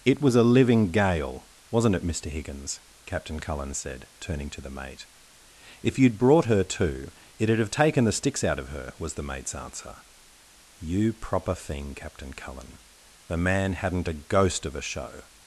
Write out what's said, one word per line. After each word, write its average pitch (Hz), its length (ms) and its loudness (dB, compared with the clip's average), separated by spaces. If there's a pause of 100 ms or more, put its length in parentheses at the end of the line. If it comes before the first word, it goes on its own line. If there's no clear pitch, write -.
"It 131 160 4
was 139 160 4
a 120 80 8
living 120 460 6
gale, 82 560 0 (240)
wasn't 113 240 4
it, 87 100 0
Mister 85 240 -4
Higgins?" 69 520 -8 (260)
Captain 78 340 -6
Cullen 69 360 -6
said, 64 340 -10 (100)
turning 73 300 -6
to 69 140 -12
the 67 80 -12
mate. 67 360 -14 (760)
"If 123 160 -2
you'd 123 180 6
brought 131 300 6
her 104 180 4
to, 71 480 -2 (260)
it'd 110 200 2
have 107 120 -2
taken 151 340 2
the 104 80 4
sticks - 300 -2
out 78 160 0
of 67 120 -12
her," 65 280 -10
was 82 140 -8
the - 100 -10
mate's 67 320 -10
answer. - 440 -14 (800)
"You 98 340 0
proper - 420 -4
thing, 71 400 -10
Captain 69 380 -14
Cullen. 67 460 -16 (480)
The 85 100 -4
man 95 380 0
hadn't 87 340 -2
a 85 80 -4
ghost 90 520 0
of 73 100 -8
a 69 60 -8
show." - 420 -12 (220)